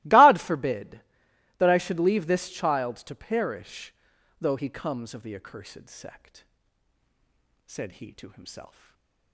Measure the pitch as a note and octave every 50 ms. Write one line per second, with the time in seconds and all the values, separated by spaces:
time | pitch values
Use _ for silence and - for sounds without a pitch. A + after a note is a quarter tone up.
0 | _ D3+ G#3+ A#3 C#4+ D4 G#3 D#3+ - - E3+ C#3 B2+ C#3 A#2+ G2+ G#2+ - - A2+
1 | _ _ _ _ _ _ _ _ _ _ _ _ F3+ F3+ F3+ F3+ - - F#3 D#3+
2 | E3+ F#3 G#3+ G#3+ D#3+ D#3 F3+ F3+ - - - - F#3 D#3+ D3 C3+ B2+ B2 A#2 -
3 | - - B2+ _ - - A3 A#3 G#3+ D3 G#2+ F#2+ - - - - - - _ _
4 | _ _ _ _ _ _ _ _ E3 D3+ C#3 C3 C#3+ C3 - - - E3 C3+ B2
5 | A#2 A2 - A#2 G#2 A2 G2+ F#2+ - - - G#2+ F#2 - - - - - - -
6 | - - - - _ - _ - _ _ _ _ _ _ _ _ _ _ _ _
7 | _ _ _ _ _ _ _ _ _ _ _ _ _ - - - A#2+ G2 F#2 -
8 | A2+ G#2 G#2 - - G2 - - F#2 - - - - - _ _ _ _ _ _
9 | _ _ _ _ _ _